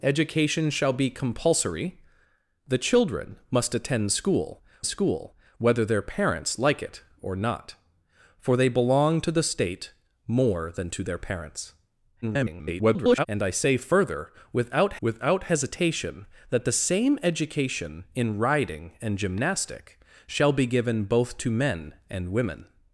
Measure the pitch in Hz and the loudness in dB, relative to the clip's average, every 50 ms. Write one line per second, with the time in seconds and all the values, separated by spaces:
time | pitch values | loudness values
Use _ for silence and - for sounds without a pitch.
0 | - 139 143 156 156 156 - 160 151 151 - 170 160 151 143 - - 135 127 123 | 2 2 2 2 0 0 2 0 0 2 0 0 0 0 0 0 0 0 2 2
1 | 139 127 - - 139 123 113 - - 165 160 - - 95 82 78 127 180 - - | 0 -2 -2 -4 -4 -4 -4 0 2 2 2 4 2 0 -2 -2 -6 -6 -8 -12
2 | - - _ _ _ _ _ _ _ _ _ _ _ - 127 123 - - - 240 | -20 -20 _ _ _ _ _ _ _ _ _ _ _ -2 -2 -2 0 4 4 4
3 | 240 160 104 71 - - - - _ _ - 123 120 - - 120 - - 131 113 | 4 4 -2 -6 -8 -10 -14 -18 _ _ 0 0 2 2 -2 -2 -2 0 0 0
4 | 104 101 - - - 196 175 107 78 - - - _ - _ _ - - - - | 0 0 -2 0 0 2 2 2 0 -2 -8 -16 _ -20 _ _ -8 -8 -2 0
5 | 202 156 92 76 - - _ _ _ _ _ _ 113 117 120 117 110 104 113 101 | 0 0 0 -2 -6 -12 _ _ _ _ _ _ 2 4 4 4 2 2 2 0
6 | 95 - - - 202 165 90 80 73 - - - 117 147 143 - - - - - | 0 -4 -4 0 0 0 0 -2 -4 -6 -4 0 0 0 0 0 -6 -12 -12 -18
7 | _ _ _ _ - 95 95 95 104 120 104 - - - - _ _ _ _ _ | _ _ _ _ -8 -6 -4 -2 -2 -2 -4 -4 -10 -18 -20 _ _ _ _ _
8 | _ _ _ _ _ _ _ _ - - 127 123 131 131 120 127 123 123 131 139 | _ _ _ _ _ _ _ _ 0 2 4 4 4 4 4 2 4 4 4 4
9 | 147 156 165 165 - 175 160 165 156 - - - 123 87 92 - - - _ _ | 4 4 2 2 0 0 0 0 0 0 -2 -2 -2 -2 -2 -8 -12 -18 _ _
10 | _ _ _ _ _ - 113 127 131 120 92 85 82 82 85 - 90 85 - - | _ _ _ _ _ 0 2 4 4 4 2 0 -4 -6 -6 -6 -6 -6 -6 -6
11 | 92 90 87 82 - - 101 85 82 76 - - - - _ _ _ _ _ _ | -4 -4 -6 -6 -6 -6 -6 -6 -8 -10 -12 -14 -14 -14 _ _ _ _ _ _
12 | _ _ _ _ 117 113 107 143 131 107 78 85 73 78 85 92 107 110 110 175 | _ _ _ _ -6 -2 -2 -2 -2 -2 -6 -8 -8 -6 -4 2 4 4 4 4
13 | 117 247 240 - 143 - 104 104 104 95 - - - 143 135 120 - - 165 196 | 4 4 4 4 2 -2 -2 -2 -2 -2 -2 0 2 2 2 2 2 2 2 2
14 | 185 117 80 71 78 - _ - - _ - 123 120 - 127 147 190 208 - - | 4 2 -2 -8 -8 -12 _ -20 -20 _ -2 -2 -2 0 0 0 0 0 -2 -2
15 | - 113 110 - 120 139 180 185 - - 170 147 139 - - - 175 165 151 - | -2 -2 -2 0 0 0 0 0 0 -2 0 0 0 -4 -2 0 0 0 0 -2
16 | - 85 67 80 101 - - - - - 127 120 - 131 117 - - - 175 196 | -6 -8 -8 -12 -18 -20 -20 -20 -6 -2 -2 0 0 0 0 0 0 0 2 2
17 | 240 277 294 262 - 175 170 156 160 147 - 151 139 127 - - 87 78 76 82 | 4 2 2 2 2 0 0 0 -4 -2 -2 -2 -2 -2 -4 -6 -8 -8 -10 -14
18 | - - - 127 120 113 107 101 113 127 147 151 123 87 80 76 82 87 - _ | -16 -8 -2 0 0 0 0 0 2 2 2 2 0 -2 -6 -12 -12 -16 -14 _
19 | - 110 101 92 104 92 92 101 131 175 196 - - - - - - - - _ | -4 -4 -2 -2 -2 -2 -2 -2 -2 -2 -2 -4 -6 -6 -10 -14 -14 -20 -20 _
20 | _ _ - - - - - - 147 147 143 139 135 120 127 123 113 120 117 110 | _ _ -20 -20 -16 -10 0 2 4 4 4 2 2 2 2 0 2 2 0 0
21 | 104 98 117 120 123 123 - - - 123 113 113 139 143 98 82 76 76 - - | 0 2 4 2 2 2 -4 -4 -2 -2 0 0 0 0 -2 -4 -8 -12 -16 -20
22 | _ _ 101 92 90 87 95 117 123 95 73 - - _ _ _ _ _ | _ _ -8 -6 -6 -2 0 0 0 -2 -4 -8 -14 _ _ _ _ _